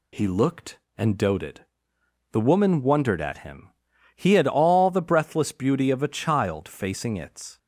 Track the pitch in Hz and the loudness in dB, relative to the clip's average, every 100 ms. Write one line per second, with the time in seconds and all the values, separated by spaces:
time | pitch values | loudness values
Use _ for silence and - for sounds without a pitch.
0 | _ - 101 92 147 - - - _ - | _ -4 -2 0 0 -2 -20 -20 _ -4
1 | 113 95 101 98 76 - _ _ _ _ | -4 0 0 0 -6 -16 _ _ _ _
2 | _ _ _ 117 117 185 202 170 127 147 | _ _ _ -2 2 2 2 0 2 0
3 | 131 87 73 - - 71 - _ _ _ | 0 -2 -4 -8 -14 -18 -20 _ _ _
4 | _ _ 175 202 135 139 160 180 185 185 | _ _ 2 4 2 2 4 4 4 0
5 | 170 165 151 160 143 - 127 135 135 131 | 0 0 0 -2 -4 -2 -2 0 0 0
6 | 143 - - 147 98 78 - - 95 98 | -2 -4 -2 0 0 -6 -14 -8 -8 -6
7 | 123 98 69 - - - | -6 -6 -10 -14 -20 -20